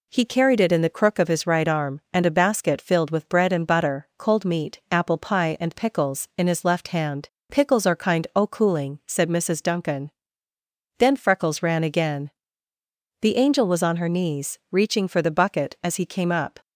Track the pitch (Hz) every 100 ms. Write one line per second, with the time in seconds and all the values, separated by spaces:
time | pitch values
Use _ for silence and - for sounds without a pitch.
0 | _ - 240 254 262 240 175 170 165 -
1 | 214 - 170 160 - 160 160 156 143 139
2 | _ 180 175 160 185 214 - 277 - 180
3 | 156 160 - 175 185 180 160 170 160 139
4 | - _ - 214 185 170 147 - _ 175
5 | - 160 - 196 165 - 170 - 226 -
6 | 139 139 - - 180 170 180 175 - 170
7 | 151 143 - _ _ - 285 240 190 170
8 | 190 165 160 196 208 - 214 160 139 147
9 | - - 170 170 - 160 - 170 170 143
10 | 147 _ _ _ _ _ _ _ _ _
11 | 247 277 - 190 165 147 170 165 160 165
12 | 160 143 143 _ _ _ _ _ _ _
13 | _ _ 220 - 277 285 202 175 170 170
14 | 170 175 175 143 139 - _ 185 214 220
15 | 190 185 160 151 190 - 139 - 175 -
16 | 175 - 175 170 135 - _